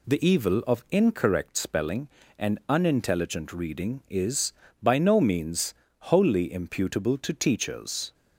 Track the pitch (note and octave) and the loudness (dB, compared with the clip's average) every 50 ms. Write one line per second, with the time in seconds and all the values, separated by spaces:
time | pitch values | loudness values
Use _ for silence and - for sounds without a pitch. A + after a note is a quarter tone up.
0 | _ - C#3 - - F3 F#3+ D#3+ A2+ F#2 F#2 A2+ - B2+ B2 - _ _ - - | _ -2 -2 2 4 2 2 4 2 2 0 0 2 0 -2 -2 _ _ 2 2
1 | A3+ A#3 A3 - - A2 F#2 D#2 - _ _ - - - - D#2+ D#2 D#2 F2+ A#2+ | 4 2 2 2 2 2 2 0 -2 _ _ -8 -8 -4 -4 -2 -2 -2 -4 -6
2 | D3 C#3+ _ _ - _ _ - G#2 G#2 G#2 G2+ _ - C#3 E3 F3+ E3+ C#3+ A#2+ | -8 -12 _ _ -20 _ _ -4 -2 -2 -2 -2 _ 0 0 2 2 2 2 0
3 | - - F2+ F2 E2+ - - F2 D#2 - - F2 F2 D#2+ D#2 D2+ F2+ G#2+ B2+ C3+ | 0 0 0 0 -2 -4 -4 -8 -8 -8 -8 -6 -6 -6 -6 -6 -6 -6 -6 -8
4 | _ _ - F#2+ F#2 G#2+ C#3 - - - _ _ - - _ _ - A#2 B2+ C#3+ | _ _ -4 -2 -2 -2 -2 -4 -6 -6 _ _ -20 -20 _ _ 2 2 4 4
5 | E3+ G3 G#3+ A3 D#3 G#2 F2+ E2+ D#2 D#2+ E2+ - - - - _ _ _ _ _ | 4 4 4 4 4 4 2 0 -2 -4 -4 -4 -6 -6 -8 _ _ _ _ _
6 | - - E3 F#3 G3+ D#3 G#2 F2+ F2 - - F#2 F2 - - - F#2+ F2+ - A2 | 0 2 4 4 6 4 4 2 0 0 -4 -8 -8 -6 -4 -2 -2 -2 -2 -2
7 | G2 A#2 C3+ C#3 - - E3+ _ - D#3+ A#2 - - - - - - G#2 - - | 0 0 -2 -2 -4 -6 -6 _ 0 0 0 0 -2 -8 -8 -10 -10 -10 -8 -8
8 | - - _ _ _ _ _ | -8 -10 _ _ _ _ _